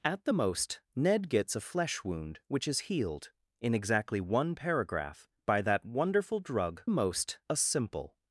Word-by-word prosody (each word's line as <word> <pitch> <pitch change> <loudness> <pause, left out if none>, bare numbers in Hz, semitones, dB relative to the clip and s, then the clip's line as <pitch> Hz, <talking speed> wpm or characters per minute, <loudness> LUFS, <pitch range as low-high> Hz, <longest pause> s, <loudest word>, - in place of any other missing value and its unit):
At 195 +1 0
the - - +3
most 95 -3 +1
Ned 190 +7 +3
gets 105 -4 +2
a - - -3
flesh 170 - -2
wound 80 -4 -6
which 140 +2 -1
is 140 - 0
healed, 75 -2 -3 0.3
in 120 -1 +1
exactly 105 -1 +1
one 120 - +1
paragraph, 165 +1 -2 0.2
by 105 -1 +4
that 100 0 +2
wonderful 190 - +1
drug 110 - -3
most - - +1
a - - 0
"simple." - - +1
120 Hz, 160 wpm, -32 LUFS, -, 0.3 s, by